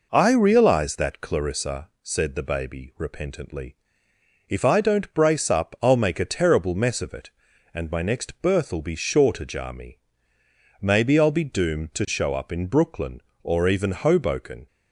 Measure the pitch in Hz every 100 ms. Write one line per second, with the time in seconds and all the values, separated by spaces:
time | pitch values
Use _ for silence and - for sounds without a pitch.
0 | _ 123 202 254 202 233 214 82 73 -
1 | 71 - - 80 73 69 73 69 76 _
2 | - - 78 69 69 69 67 65 65 _
3 | 78 - 73 - 69 71 65 _ _ _
4 | _ _ _ _ _ 110 127 185 214 208
5 | 190 - 156 156 - 82 82 - 123 127
6 | 101 87 90 - 175 123 90 90 123 -
7 | 85 - - _ _ _ _ 82 82 82
8 | 90 127 - - 175 190 - 87 78 80
9 | - 151 135 - 73 69 64 62 60 -
10 | _ _ _ _ _ _ _ _ 98 104
11 | 117 151 156 156 151 - 87 78 80 -
12 | 104 - 76 67 - 85 92 135 165 -
13 | 67 62 _ _ - 85 90 98 98 90
14 | 147 175 87 65 - 58 - _ _